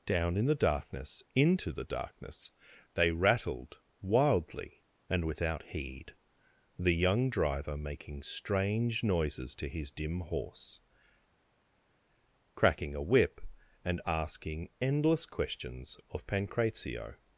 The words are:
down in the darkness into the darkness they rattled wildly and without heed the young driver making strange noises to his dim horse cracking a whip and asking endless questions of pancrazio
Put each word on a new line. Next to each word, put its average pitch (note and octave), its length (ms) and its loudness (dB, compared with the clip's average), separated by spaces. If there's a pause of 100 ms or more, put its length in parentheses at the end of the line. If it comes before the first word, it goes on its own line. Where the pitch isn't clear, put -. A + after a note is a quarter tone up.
down F2 300 2
in G#2+ 100 2
the D3 100 2
darkness C#2+ 680 -2 (120)
into D#3 360 4
the C2 120 -4
darkness - 680 -8 (440)
they E2+ 160 4
rattled E2 680 2 (220)
wildly G#2+ 840 0 (260)
and F2+ 160 0
without D#2+ 380 -2
heed C2+ 520 -8 (600)
the F2+ 160 4
young F#2+ 360 4
driver D2 480 0
making D2 460 -6
strange G#2+ 800 0
noises D#2+ 520 0
to - 120 -6
his D2 240 -6
dim D#2+ 320 -4
horse D2+ 600 -6 (1700)
cracking D#2+ 400 2
a C#2+ 60 -2
whip G2 400 4 (420)
and F2+ 220 -2
asking D#2+ 640 -4 (120)
endless D3 440 2
questions - 720 -6 (140)
of - 160 -6
pancrazio F#2+ 880 -2 (220)